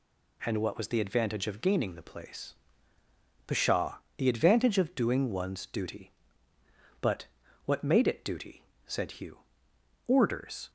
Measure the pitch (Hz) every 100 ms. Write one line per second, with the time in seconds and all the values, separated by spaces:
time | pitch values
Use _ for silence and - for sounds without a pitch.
0 | _ _ _ _ - 107 107 - 104 117
1 | 101 120 110 104 107 104 185 196 104 85
2 | - 85 85 - - _ _ _ _ _
3 | _ _ _ _ - 135 - 92 80 -
4 | _ - 131 113 160 233 247 190 165 -
5 | 117 127 131 95 92 95 - 107 92 -
6 | 98 _ _ _ _ _ _ _ - _
7 | 120 101 - _ _ _ - 139 139 185
8 | 220 - - 85 - - _ _ - -
9 | 90 - 90 - _ _ _ _ _ _
10 | - 269 185 80 - - -